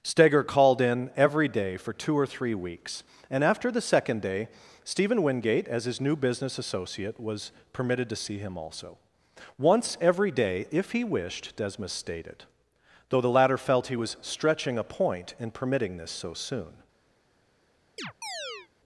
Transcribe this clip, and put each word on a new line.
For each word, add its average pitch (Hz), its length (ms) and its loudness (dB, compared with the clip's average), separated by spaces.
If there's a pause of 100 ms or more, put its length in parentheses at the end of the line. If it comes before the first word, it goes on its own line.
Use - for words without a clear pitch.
Steger 151 400 6
called 135 380 6
in 123 320 2
every 147 340 4
day 98 280 -2
for 113 160 -8
two 151 260 -2
or 139 80 2
three 120 280 -4
weeks, 87 500 -8 (240)
and 135 160 0
after 214 260 2
the 226 120 -2
second 127 400 2
day, 101 260 -4 (340)
Stephen 202 400 0
Wingate, 127 460 0
as 120 160 -4
his 120 160 -6
new 139 160 0
business 131 420 -2
associate, 101 640 -6
was 110 320 -8 (220)
permitted 123 340 -2
to 104 80 -6
see 104 220 -8
him 98 180 -10
also, 85 400 -12 (640)
once 180 420 4
every 180 300 2
day, 107 400 0
if 175 220 -2
he 240 120 -2
wished, 104 500 -4
Desmas 101 360 -6
stated, - 540 -10 (680)
though 131 100 4
the 120 80 0
latter 131 300 6
felt 127 300 0
he 131 80 -4
was 113 260 -4
stretching 156 560 -2
a 104 60 -2
point 98 540 -4
in 113 120 -6
permitting 120 480 -2
this 82 140 -12
so 85 200 -10
soon. 85 500 -10 (2000)